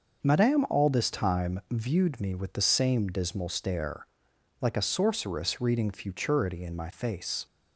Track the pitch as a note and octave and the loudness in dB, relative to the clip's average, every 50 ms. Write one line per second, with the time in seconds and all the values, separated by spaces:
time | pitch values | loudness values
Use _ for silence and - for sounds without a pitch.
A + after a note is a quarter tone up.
0 | _ _ _ _ - C#3+ D3 E3 G#3 B3+ D4 D4 B3+ - - D3 D3 D3 C3+ B2 | _ _ _ _ 2 2 4 6 6 4 4 2 2 2 2 4 4 4 4 2
1 | - - - - - F#2+ F2+ F2+ F2+ F2 F2+ G2 _ _ B2 A#2 A2 B2 D3 F#3 | 0 0 -2 0 2 2 2 2 2 0 -2 -4 _ _ -4 -2 0 0 2 2
2 | F#3 F3 C#3 - - G2 F#2 F2+ G2 F#2 _ G2+ F#2+ - - - C3 C3 B2+ A#2+ | 2 2 0 -2 -4 -4 -2 -4 -6 -4 _ -2 0 0 2 2 2 2 2 2
3 | G#2 F#2 F2 F#2+ F2+ - - G2 F2+ E2+ - - - G2+ F2+ E2+ D2+ D2 C#2+ - | 0 0 0 -2 -2 -2 -2 -4 -4 -4 -6 -4 -2 -2 -2 0 -2 -4 -6 -8
4 | - _ _ _ _ _ _ _ _ _ _ _ C3+ A#2 - A2 G2 - - - | -14 _ _ _ _ _ _ _ _ _ _ _ -2 0 0 0 -2 -2 0 2
5 | F#3+ A3 G#3+ - - G2 F2 D2+ - - - - B2 A#2+ A#2+ A#2 A2 G#2 - - | 2 0 0 -2 -4 -4 -4 -2 -2 -4 -4 -2 0 0 2 2 0 -2 -4 -4
6 | - G2+ F#2 - - - D3+ C#3+ G#2 F2+ F2 E2+ F2 E2+ E2+ E2+ E2 D#2+ - - | -8 -8 -6 -4 -2 0 2 2 2 0 -2 -4 -6 -6 -6 -6 -6 -8 -8 -4
7 | - A#2+ G2+ E2+ - - - - - _ _ _ _ _ _ | -4 -4 -4 -4 -6 -8 -8 -8 -8 _ _ _ _ _ _